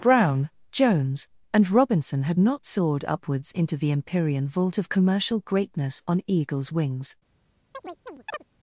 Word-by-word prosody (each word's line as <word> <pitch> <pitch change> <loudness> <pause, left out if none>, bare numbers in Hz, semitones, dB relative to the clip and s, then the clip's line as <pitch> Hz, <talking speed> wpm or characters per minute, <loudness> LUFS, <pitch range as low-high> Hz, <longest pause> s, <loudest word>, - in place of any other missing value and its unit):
Brown, 175 - +4 0.2
Jones, 150 - +2 0.3
and 210 -3 +5
Robinson 190 - +3
had 175 +5 0
not 250 +10 +2
soared 155 -7 0
upwards 140 -1 -4
into 165 -3 -1
the 150 +1 -1
empyrean 145 -1 -1
vault 180 +5 -1
of 195 -2 -3
commercial 195 +3 +2
greatness 185 -8 -2
on 175 +3 0
eagle's 150 -6 -2
wings. 135 -5 -3
170 Hz, 125 wpm, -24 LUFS, 140-195 Hz, 0.3 s, and